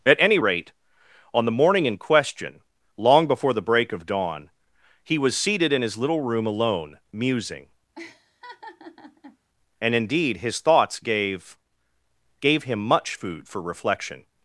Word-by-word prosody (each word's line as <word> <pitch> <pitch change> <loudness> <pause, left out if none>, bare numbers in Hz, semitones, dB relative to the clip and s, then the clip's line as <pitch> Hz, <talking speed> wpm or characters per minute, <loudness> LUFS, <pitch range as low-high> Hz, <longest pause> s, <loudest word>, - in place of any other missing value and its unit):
At - - +8
any - - +6
rate, 85 -2 0 0.6
on 120 -1 +3
the 115 - 0
morning 155 - +4
in 115 -6 -1
question, 155 -2 0 0.4
long 145 +9 +6
before 140 -3 0
the - - -3
break 120 +1 +1
of 85 -1 -10
dawn, 85 -7 -5 0.5
he 160 -1 -1
was 130 -3 +1
seated 185 -7 +1
in 140 - +2
his 110 -3 -4
little 150 +6 -1
room 115 -4 -3
alone, 105 -9 -3
musing; 120 - -4 2.2
and 115 +1 0
indeed 115 -4 0
his - - -4
thoughts - - +3
gave 100 -5 -3 0.9
gave 145 +1 +3
him 120 -5 -5
much 105 - 0
food - - -11
for - - -9
reflection. - - -5
115 Hz, 140 wpm, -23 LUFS, 105-140 Hz, 2.2 s, At